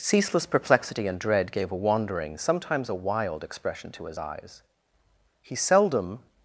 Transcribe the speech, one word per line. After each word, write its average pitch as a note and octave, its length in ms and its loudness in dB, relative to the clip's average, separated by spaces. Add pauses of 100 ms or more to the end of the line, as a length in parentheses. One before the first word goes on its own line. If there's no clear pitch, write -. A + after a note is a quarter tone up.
Ceaseless G3 440 2
perplexity - 580 2
and F#2 140 -2
dread G2+ 320 2
gave F#2+ 200 -4
a G2 40 -4
wandering, G2 600 0
sometimes D3 540 -2
a G#2 60 -2
wild, F#2 480 -4
expression - 480 -8
to E2+ 160 -12
his D#2+ 100 -10
eyes. D2+ 480 -10 (760)
He - 160 -12
seldom C3 640 4 (240)